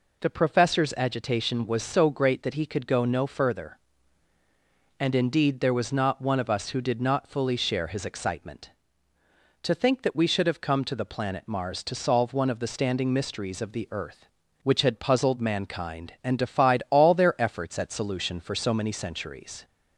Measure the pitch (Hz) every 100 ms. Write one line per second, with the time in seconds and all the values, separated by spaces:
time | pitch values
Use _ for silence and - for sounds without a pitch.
0 | _ _ 165 - 156 - 175 - 151 -
1 | 127 120 - 120 - 120 107 113 - 196
2 | 156 135 135 131 131 143 151 147 120 127
3 | 120 127 139 - 131 95 78 - _ _
4 | _ _ _ _ _ _ _ _ _ _
5 | 135 131 123 156 143 131 131 123 117 135
6 | 135 - 131 135 117 104 - 131 123 117
7 | 131 139 _ 143 131 123 - 98 80 101
8 | 95 - - 85 - 71 - _ _ _
9 | _ _ _ _ _ _ - 170 254 262
10 | - 147 165 - 170 156 - 139 131 113
11 | 104 - 101 92 - 101 90 95 - 123
12 | - 120 120 135 131 117 120 - 131 127
13 | 131 131 135 - 95 92 104 113 101 107
14 | 78 - _ _ _ _ 135 135 135 113
15 | - 127 135 123 113 104 98 - 85 82
16 | 87 - 127 127 127 - 131 127 - 143
17 | 160 180 180 - 113 - 85 - 90 -
18 | 104 92 - 87 - 101 123 110 107 -
19 | 92 80 76 65 - - - _ _